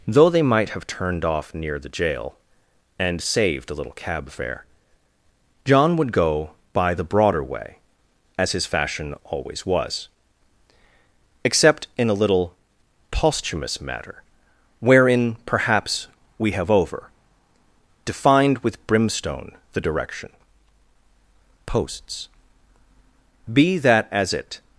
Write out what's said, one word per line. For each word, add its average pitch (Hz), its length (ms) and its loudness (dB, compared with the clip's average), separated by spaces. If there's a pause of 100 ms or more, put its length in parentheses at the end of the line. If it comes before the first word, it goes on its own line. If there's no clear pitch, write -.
Though 143 220 6
they 170 120 2
might 110 280 2
have - 180 -12
turned 90 360 -4
off 80 300 -2
near 78 260 -6
the 71 100 -14
jail, 71 460 -4 (640)
and 87 240 -2
saved 90 500 -2
a 76 40 -6
little 67 200 -8
cab 76 360 -8
fare, 64 360 -10 (1000)
John 147 320 4
would 139 140 0
go 78 400 0 (200)
by 90 220 0
the 87 100 -4
broader 95 400 2
way, 64 340 -12 (600)
as 92 140 -2
his 92 140 -4
fashion 73 480 -4 (100)
always 65 420 -10
was; - 420 -2 (1400)
except 151 440 2 (100)
in 117 100 2
a 101 100 2
little 95 360 2 (580)
posthumous - 680 -2
matter, - 420 -10 (560)
wherein 123 640 4
perhaps - 640 -2 (300)
we 107 140 0
have 95 180 -4
over, 92 420 0 (920)
defined 139 540 2
with - 260 -4
brimstone 107 680 -2 (220)
the - 80 -4
direction, 76 480 -6 (1400)
posts. - 640 -6 (1160)
Be 156 300 4
that 120 320 4
as 98 220 0
it - 300 -8 (160)